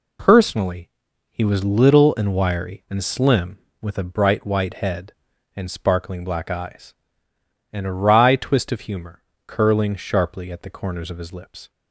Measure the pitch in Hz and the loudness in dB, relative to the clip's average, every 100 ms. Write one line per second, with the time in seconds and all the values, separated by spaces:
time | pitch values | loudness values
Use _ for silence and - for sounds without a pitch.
0 | _ _ - 233 214 - 95 90 85 _ | _ _ 6 6 6 -2 -4 -8 -16 _
1 | _ _ _ - 107 98 101 101 135 147 | _ _ _ -2 0 0 0 4 6 8
2 | 147 - 101 92 92 90 90 98 _ 98 | 6 2 -2 0 0 -2 -8 -14 _ -8
3 | - - 135 113 87 - _ _ 104 101 | -8 0 2 2 0 -14 _ _ -8 -6
4 | 90 - 101 107 101 98 92 - 101 87 | -6 0 2 0 -2 -4 -4 -4 -6 -6
5 | 98 _ _ _ _ - 90 - - 92 | -12 _ _ _ _ -12 -12 -4 0 0
6 | - 90 87 85 - 87 90 _ - _ | -2 -10 -6 -8 -6 -8 -8 _ -20 _
7 | _ _ _ _ _ _ _ 104 95 92 | _ _ _ _ _ _ _ -8 -6 0
8 | 104 110 123 135 - 135 - 113 - 95 | 4 6 6 2 0 -2 -2 -8 -8 -10
9 | 85 82 _ _ - - 110 107 104 95 | -10 -20 _ _ -14 0 2 2 0 -4
10 | - 101 90 - 90 87 95 - 98 87 | -2 -2 0 -6 -12 -12 -14 -8 -8 -6
11 | 80 87 85 90 90 - - _ _ | -8 -10 -12 -14 -18 -20 -20 _ _